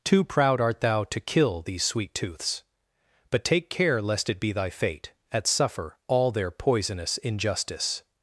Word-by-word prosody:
Too 195 Hz, -1 st, +5 dB
proud 135 Hz, -6 st, +3 dB
art 115 Hz, -1 st, +1 dB
thou 110 Hz, -3 st, +2 dB
to -, -, -5 dB
kill 85 Hz, -1 st, +2 dB
these 90 Hz, 0 st, -5 dB
sweet 110 Hz, -5 st, -1 dB
tooths. 85 Hz, -7 st, -3 dB, 0.7 s
But -, -, 0 dB
take 170 Hz, +1 st, +2 dB
care 165 Hz, -11 st, +2 dB
lest 105 Hz, +1 st, -1 dB
it 105 Hz, -5 st, -2 dB
be 110 Hz, -1 st, -1 dB
thy 95 Hz, -3 st, -3 dB
fate -, -, -4 dB, 0.2 s
at -, -, -2 dB
suffer -, -, +1 dB
all 125 Hz, 0 st, +3 dB
their 100 Hz, -6 st, -2 dB
poisonous 95 Hz, -6 st, 0 dB
injustice! 110 Hz, -5 st, -2 dB
110 Hz, 170 wpm, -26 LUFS, 95-125 Hz, 0.7 s, Too